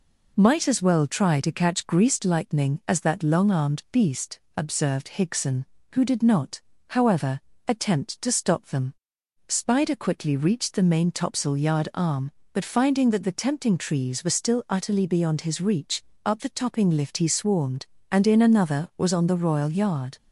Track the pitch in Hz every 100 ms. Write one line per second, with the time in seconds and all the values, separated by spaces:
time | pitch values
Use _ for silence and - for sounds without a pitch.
0 | _ _ _ - 208 320 - 240 185 170
1 | 147 - 190 147 160 - 175 175 - 170
2 | 240 - 185 165 - 147 139 143 - 175
3 | 160 156 151 165 202 180 143 147 _ 254
4 | 196 127 - - _ - 151 - 147 135
5 | - - 185 - 143 131 - - _ 262
6 | 254 240 233 196 131 - _ - _ 254
7 | 240 165 135 135 _ - - 226 - 151
8 | - - 247 - - 170 - 139 127 -
9 | _ _ _ _ _ - - 254 302 285
10 | - 170 151 139 156 240 - - 180 160
11 | 175 - 175 - 147 143 156 156 156 -
12 | 170 139 135 - - 202 - 240 269 269
13 | 254 208 185 - 247 294 240 175 - 143
14 | 127 127 175 - 233 240 - 190 - 202
15 | 185 180 165 156 160 156 185 180 - -
16 | - - - 214 277 - 247 - 190 151
17 | 143 - 165 - 208 190 135 131 - -
18 | _ 190 208 220 233 226 165 143 170 -
19 | 180 175 175 180 170 151 147 175 208 147
20 | 127 - _